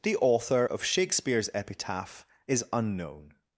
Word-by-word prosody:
The 210 Hz, 0 st, +2 dB
author 125 Hz, 0 st, +3 dB
of -, -, -1 dB
Shakespeare's 135 Hz, -, +2 dB
epitaph 100 Hz, -1 st, -7 dB, 0.2 s
is 130 Hz, -4 st, +1 dB
unknown. 85 Hz, -10 st, -4 dB
115 Hz, 120 wpm, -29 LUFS, 100-130 Hz, 0.2 s, author